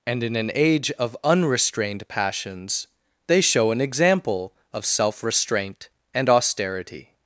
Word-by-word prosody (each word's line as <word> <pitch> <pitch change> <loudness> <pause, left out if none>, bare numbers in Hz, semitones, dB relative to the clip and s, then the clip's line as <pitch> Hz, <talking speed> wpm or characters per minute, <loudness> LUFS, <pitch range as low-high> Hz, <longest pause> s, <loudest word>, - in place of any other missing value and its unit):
And 120 0 -3
in 115 0 -4
an 110 -1 -2
age 150 -2 +2
of 120 -1 -5
unrestrained 125 - +1
passions 95 -1 -4 0.4
they 175 +3 +4
show 110 -10 +4
an 115 - -2
example 140 - 0 0.2
of - - -7
self 105 0 +2
restraint 100 -3 -1 0.2
and 130 +1 0
austerity. 95 -7 0
115 Hz, 130 wpm, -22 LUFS, 100-140 Hz, 0.4 s, they